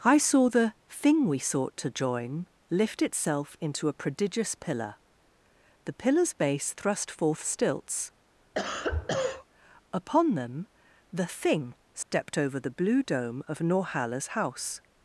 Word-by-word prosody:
I 250 +5 +9
saw 275 -4 +7
the 230 -3 +4 0.2
Thing 295 -2 +5
we 140 - +2
sought 135 +1 -1
to 145 - -3
join 130 +7 -3 0.2
lift 215 - +1
itself 150 - 0
into 155 -1 -1
a - - -2
prodigious 200 +10 -2
pillar; 115 - -5 0.9
the - - -7
pillar's 310 +8 +3
base 140 -1 0
thrust 205 -1 -1
forth 155 -1 0
stilts; - - -1 1.8
upon 305 -2 +3
them 135 - -6 0.4
the 185 0 -2
Thing 155 - 0 0.2
stepped - - -3
over 140 -2 0
the 125 -1 -7
blue 225 +10 +3
dome 125 - -3
of 155 - -5
Norhala's 160 -8 0
house. - - -3
160 Hz, 130 wpm, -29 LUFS, 135-230 Hz, 1.8 s, I